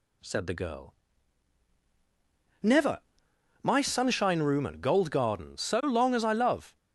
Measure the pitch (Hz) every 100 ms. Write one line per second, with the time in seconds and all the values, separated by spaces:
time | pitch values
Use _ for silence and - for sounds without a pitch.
0 | _ _ - 110 90 87 87 69 69 _
1 | _ _ _ _ _ _ _ _ _ _
2 | _ _ _ _ _ _ 202 277 285 98
3 | _ _ _ _ _ _ 156 254 269 -
4 | 254 226 196 170 147 143 117 78 127 190
5 | 165 147 117 101 73 69 - 226 285 233
6 | 254 240 220 214 240 113 - _ _